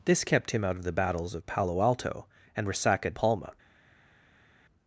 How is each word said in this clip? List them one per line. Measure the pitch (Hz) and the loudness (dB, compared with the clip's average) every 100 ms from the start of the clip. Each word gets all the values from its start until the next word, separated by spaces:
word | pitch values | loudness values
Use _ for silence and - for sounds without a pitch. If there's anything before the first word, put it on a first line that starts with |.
This | - 175 | 4 2
kept | - 131 - | 4 2 2
him | 113 | -2
out | 98 92 | 0 -2
of | |
the | 90 | -2
battles | 85 92 85 87 | 0 0 0 -4
of | 85 - | -8 -6
Palo | - 95 87 | -2 0 2
Alto | 113 123 - - - _ _ - | 2 2 -4 -8 -14 _ _ -4
and | 101 | -4
Resaca | 92 117 98 92 | 0 2 2 0
Palma. | - 110 107 - - _ _ _ _ _ _ _ _ _ _ _ _ | 0 0 0 -4 -18 _ _ _ _ _ _ _ _ _ _ _ _